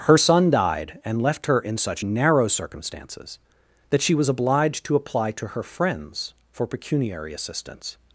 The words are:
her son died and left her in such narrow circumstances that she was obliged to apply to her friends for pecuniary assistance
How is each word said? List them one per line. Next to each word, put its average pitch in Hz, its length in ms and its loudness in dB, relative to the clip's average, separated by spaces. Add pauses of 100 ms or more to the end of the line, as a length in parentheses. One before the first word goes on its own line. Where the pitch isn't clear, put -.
her 156 120 8
son 170 380 6
died 82 520 0
and 113 200 -2
left 147 240 -2
her 131 120 4
in 110 180 -4
such - 260 -4
narrow 120 480 2
circumstances - 880 -8 (520)
that 139 100 2
she - 120 2
was 147 140 2
obliged 135 580 0
to 147 100 0
apply 113 360 0
to 110 160 -10
her 110 160 -8
friends 85 720 -6 (180)
for 120 160 -4
pecuniary 90 680 -4
assistance - 640 -12 (180)